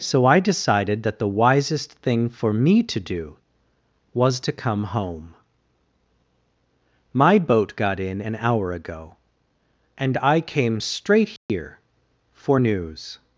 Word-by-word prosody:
So 130 Hz, -3 st, +2 dB
I 135 Hz, +7 st, +7 dB
decided 110 Hz, -, 0 dB
that 110 Hz, -1 st, -3 dB
the 100 Hz, -2 st, -2 dB
wisest 140 Hz, +5 st, +2 dB
thing 120 Hz, -2 st, -1 dB
for 115 Hz, -2 st, -3 dB
me 160 Hz, -, +5 dB
to 225 Hz, -, -5 dB
do 85 Hz, -5 st, -9 dB, 0.8 s
was 125 Hz, +1 st, +2 dB
to 145 Hz, +3 st, -4 dB
come 105 Hz, -5 st, -3 dB
home. 85 Hz, -6 st, -7 dB, 1.8 s
My 140 Hz, +11 st, +6 dB
boat 120 Hz, -, +1 dB
got 100 Hz, -3 st, -2 dB
in 95 Hz, +1 st, -5 dB
an 110 Hz, +2 st, -6 dB
hour 115 Hz, -5 st, -1 dB
ago 80 Hz, -2 st, -13 dB, 0.8 s
and 130 Hz, -2 st, -1 dB
I 145 Hz, +5 st, +3 dB
came 125 Hz, -9 st, -1 dB
straight 210 Hz, -, +1 dB
here 110 Hz, -, -8 dB, 0.6 s
for 140 Hz, -2 st, +1 dB
news." 95 Hz, -11 st, -3 dB
115 Hz, 130 wpm, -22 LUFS, 100-140 Hz, 1.8 s, I